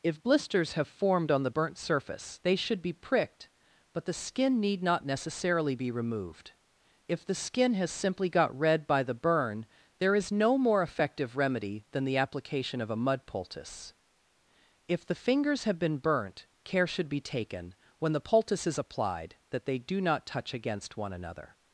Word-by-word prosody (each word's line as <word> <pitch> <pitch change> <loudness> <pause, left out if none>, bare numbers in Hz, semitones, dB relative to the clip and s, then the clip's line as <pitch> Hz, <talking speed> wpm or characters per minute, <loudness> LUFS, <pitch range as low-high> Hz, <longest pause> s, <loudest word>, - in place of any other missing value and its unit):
If 160 -2 -1
blisters 220 - +3
have 150 -5 0
formed 185 -5 +2
on 140 -2 +4
the 130 - 0
burnt 160 +4 -1
surface, 150 -5 -3
they 180 +1 +4
should 195 +2 -1
be 175 0 -3
pricked, - - -1 0.4
but - - -6
the - - -2
skin 260 -3 +1
need 200 -2 0
not 175 -4 +2
necessarily 155 +1 0
be 125 -1 -3
removed. 110 -8 -5 0.6
If 170 -1 -3
the 195 +1 -1
skin 250 +5 +2
has 175 -4 0
simply 190 -1 -1
got 165 -6 +3
red 160 0 +3
by 140 -3 +4
the 125 -1 -4
burn, 120 -6 +1 0.3
there 190 +2 +4
is 205 0 +1
no 220 +6 +5
more 220 -7 +5
effective 145 -5 -2
remedy 110 -7 -1
than 135 -1 -1
the 135 0 +1
application 135 -2 -2
of 110 - -7
a 110 - -2
mud 135 +2 0
poultice. 90 -2 -10 0.9
If 175 0 -2
the 180 - -1
fingers 285 +3 +2
have 205 -6 +1
been 160 -4 +1
burnt, 125 - -1 0.2
care 180 -2 +2
should 170 -1 -3
be 145 -1 -2
taken, 95 -9 -7 0.2
when 160 0 +1
the 145 - 0
poultice 220 - +2
is 160 - 0
applied, - - -4
that - - -4
they 135 -2 -1
do 185 +11 -3
not 160 -6 +1
touch - - -5
against 110 -5 -6
one 100 -3 -6
another. 90 -2 -12
155 Hz, 180 wpm, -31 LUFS, 130-185 Hz, 0.9 s, no